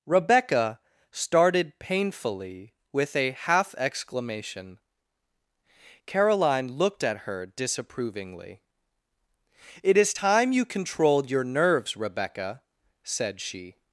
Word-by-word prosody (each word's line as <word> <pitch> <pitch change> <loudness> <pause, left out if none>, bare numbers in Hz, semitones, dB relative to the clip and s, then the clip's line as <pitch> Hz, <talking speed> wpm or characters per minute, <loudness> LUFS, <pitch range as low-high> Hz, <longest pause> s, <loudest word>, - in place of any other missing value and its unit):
Rebecca 180 - +3 0.3
started 170 -1 +3
painfully 105 - -5 0.2
with 140 +1 -2
a 130 -2 +2
half 175 +9 +1
exclamation. 110 -8 -6 1.3
Caroline 185 -10 +2
looked 190 +10 -1
at 105 - -1
her 95 -3 -8
disapprovingly. 100 -4 -7 1.2
"It 195 +1 +5
is 210 0 +5
time 220 +6 +3
you 255 -1 +2
controlled 155 - +1
your 135 0 0
nerves, 150 - +1
Rebecca," 100 +1 -6 0.4
said - - -4
she. 90 -1 -9
135 Hz, 95 wpm, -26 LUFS, -, 1.3 s, It